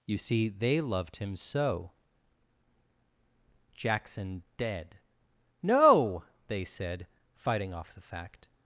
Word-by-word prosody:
You 105 - -2
see 110 +1 0
they 120 +10 +1
loved 95 - -4
him 100 -2 -7
so! 95 -8 -2 1.8
"Jackson 100 -4 -4 0.2
dead." 100 -9 -6 0.6
"No!" 180 - +7 0.2
they 100 -4 -4
said, 90 -1 -7 0.3
fighting 105 -5 -2
off 85 -2 -12
the - - -21
fact. - - -14
105 Hz, 105 wpm, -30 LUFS, 90-120 Hz, 1.8 s, No